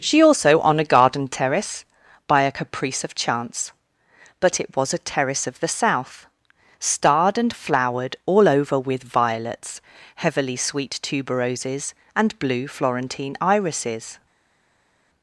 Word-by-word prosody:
She 305 Hz, -, +4 dB
also 260 Hz, -, +7 dB
on 155 Hz, 0 st, +4 dB
a -, -, +3 dB
garden 135 Hz, 0 st, +5 dB
terrace, 145 Hz, +11 st, -2 dB, 0.4 s
by 145 Hz, -2 st, +5 dB
a 140 Hz, -1 st, 0 dB
caprice 135 Hz, -2 st, -5 dB
of -, -, -8 dB
chance; 120 Hz, 0 st, -3 dB, 0.7 s
but 180 Hz, -1 st, +3 dB
it -, -, -8 dB
was 135 Hz, +5 st, -1 dB
a 175 Hz, -, -6 dB
terrace 140 Hz, -2 st, -1 dB
of 125 Hz, -, -9 dB
the 165 Hz, -, -2 dB
South, -, -, -1 dB, 0.5 s
starred 175 Hz, +9 st, +3 dB
and 235 Hz, 0 st, +1 dB
flowered 125 Hz, -, -2 dB
all 200 Hz, +4 st, +6 dB
over 140 Hz, 0 st, +2 dB
with 130 Hz, 0 st, -5 dB
violets, 120 Hz, -1 st, -3 dB, 0.3 s
heavily 135 Hz, -3 st, -2 dB
sweet 140 Hz, +1 st, -3 dB
tuberoses 130 Hz, -1 st, -4 dB, 0.2 s
and 215 Hz, 0 st, 0 dB
blue 130 Hz, -1 st, -2 dB
Florentine 135 Hz, 0 st, -4 dB
irises. 160 Hz, -, -1 dB
140 Hz, 130 wpm, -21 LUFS, 125-160 Hz, 0.7 s, also